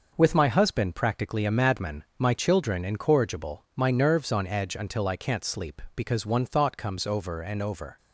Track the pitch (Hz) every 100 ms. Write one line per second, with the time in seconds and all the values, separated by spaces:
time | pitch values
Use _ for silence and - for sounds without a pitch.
0 | _ - 160 165 143 110 208 - 95 -
1 | 117 - 107 110 104 110 131 131 85 73
2 | - _ 127 120 - 190 117 90 92 107
3 | - 151 110 85 76 76 _ - 131 123
4 | 143 160 135 107 90 104 95 - 104 113
5 | 98 92 - 110 - - 82 - - -
6 | - 117 104 120 127 147 143 - 107 92
7 | 107 104 87 82 85 104 104 95 71 -
8 | _